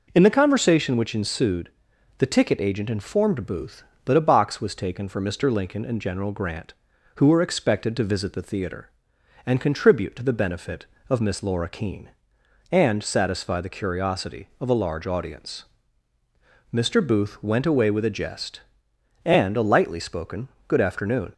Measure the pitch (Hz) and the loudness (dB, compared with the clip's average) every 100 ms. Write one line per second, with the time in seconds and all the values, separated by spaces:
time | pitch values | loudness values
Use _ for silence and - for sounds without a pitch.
0 | _ 175 202 269 294 277 - 160 - 120 | _ 6 6 8 4 4 4 4 2 0
1 | 113 110 101 - 120 87 - _ _ _ | 0 -2 -4 0 0 0 -6 _ _ _
2 | _ _ - 240 254 - 101 98 107 107 | _ _ 2 2 2 0 0 -2 -4 -6
3 | - 208 214 143 95 87 90 - _ _ | -2 0 2 0 -4 -6 -8 -14 _ _
4 | - 143 160 127 104 - 107 - 95 90 | 2 4 6 6 4 -2 -8 -4 -6 -4
5 | 98 101 98 - 143 107 92 101 120 113 | -6 -2 -4 0 2 2 -2 -6 -6 -4
6 | 95 92 101 101 92 80 - _ _ _ | -4 -4 -6 -4 -6 -6 -14 _ _ _
7 | _ - 139 165 175 - - 107 117 113 | _ 2 4 6 2 -2 0 0 -2 -2
8 | 104 101 95 - - 101 87 - - _ | 0 0 -2 -8 -6 -6 -4 -8 -18 _
9 | _ _ _ - - 127 143 143 226 135 | _ _ _ -12 -2 0 0 -2 -4 -4
10 | 95 - 123 113 95 87 - 78 - _ | -6 -6 -6 -4 -4 -6 -10 -14 -16 _
11 | _ 127 107 92 101 90 85 - 104 80 | _ -2 -2 -4 -6 -4 -6 -8 -10 -10
12 | - _ _ _ _ _ _ 180 143 104 | -18 _ _ _ _ _ _ 2 2 0
13 | - 120 92 92 - 90 90 - 98 90 | 0 0 0 -2 -4 -4 -4 -6 -4 -2
14 | 95 92 87 - - _ 127 120 90 80 | -2 -4 -8 -12 -18 _ -2 0 0 -4
15 | 95 90 85 78 - - - _ _ _ | -4 -4 -6 -12 -14 -16 -18 _ _ _
16 | _ _ _ _ _ _ _ 117 117 233 | _ _ _ _ _ _ _ -2 0 0
17 | 151 107 101 - 104 113 151 139 107 107 | 2 0 0 -4 -2 0 2 2 2 2
18 | 110 101 76 - - - _ _ _ _ | -2 -4 -8 -8 -14 -14 _ _ _ _
19 | _ _ - 170 95 113 104 135 190 82 | _ _ 2 2 2 0 4 4 4 -4
20 | - 87 85 92 131 _ _ 143 95 - | -8 -8 -8 -10 -10 _ _ 0 2 0
21 | 101 127 87 | -2 -2 -2